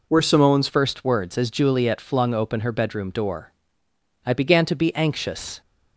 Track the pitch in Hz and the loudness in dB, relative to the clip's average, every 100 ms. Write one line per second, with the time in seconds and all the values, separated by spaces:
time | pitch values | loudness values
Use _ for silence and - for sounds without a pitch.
0 | _ 160 156 156 143 139 135 147 139 - | _ 0 4 4 6 4 0 0 -2 -2
1 | 127 117 90 - 120 - 143 127 120 107 | -2 -2 -2 -4 -4 0 0 2 0 -2
2 | - 135 123 113 110 113 120 110 110 107 | -2 0 0 0 -2 -4 -4 -4 -4 -4
3 | 95 113 101 82 - _ _ _ _ _ | -6 -4 -4 -6 -12 _ _ _ _ _
4 | _ _ - 123 139 170 165 143 165 - | _ _ -4 -2 2 2 2 0 -2 0
5 | 160 - - 82 - - _ _ _ | -2 -2 -8 -8 -12 -16 _ _ _